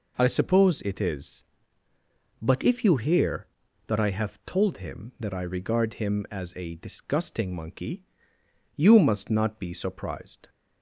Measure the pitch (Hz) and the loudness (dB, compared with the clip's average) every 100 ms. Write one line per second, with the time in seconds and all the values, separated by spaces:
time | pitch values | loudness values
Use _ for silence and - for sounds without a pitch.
0 | _ - 127 - - 190 196 - 101 98 | _ 0 2 2 4 4 4 2 -4 -2
1 | 92 71 - - _ _ _ _ _ _ | -2 -2 -8 -18 _ _ _ _ _ _
2 | _ _ _ _ 113 127 - 240 208 135 | _ _ _ _ 0 2 2 2 2 2
3 | 117 170 90 73 - _ _ _ - 110 | 2 2 2 -2 -10 _ _ _ -4 0
4 | 104 98 107 - - 185 208 127 85 82 | 0 0 -6 -6 -4 0 0 0 -10 -10
5 | 107 _ 110 95 90 92 92 117 113 - | -14 _ -6 -4 -4 -4 -2 0 0 -2
6 | 107 104 95 101 90 - 87 85 - - | -2 -2 -4 -8 -8 -8 -8 -8 -10 -10
7 | - 151 - - 95 90 80 - 95 - | -4 -2 -2 -4 -4 -4 -8 -8 -8 -8
8 | _ _ _ _ _ _ _ - 170 226 | _ _ _ _ _ _ _ 2 6 8
9 | 143 104 - 107 110 - 87 90 95 - | 6 2 0 0 0 -4 -8 -6 -6 -6
10 | 85 73 - - - _ _ _ | -8 -8 -12 -18 -20 _ _ _